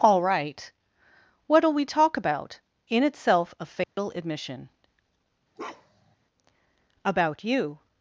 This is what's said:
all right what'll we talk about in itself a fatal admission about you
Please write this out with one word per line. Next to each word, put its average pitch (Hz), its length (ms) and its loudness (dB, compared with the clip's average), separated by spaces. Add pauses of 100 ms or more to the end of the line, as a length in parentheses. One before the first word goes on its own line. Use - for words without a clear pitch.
all 196 200 6
right 165 480 -4 (720)
what'll 311 280 4
we 285 120 -2
talk 311 320 2
about 156 440 -6 (280)
in 233 160 2
itself 196 560 0
a 165 60 -10
fatal - 460 -6
admission 147 580 -10 (2250)
about 170 380 -2
you 202 340 -2 (220)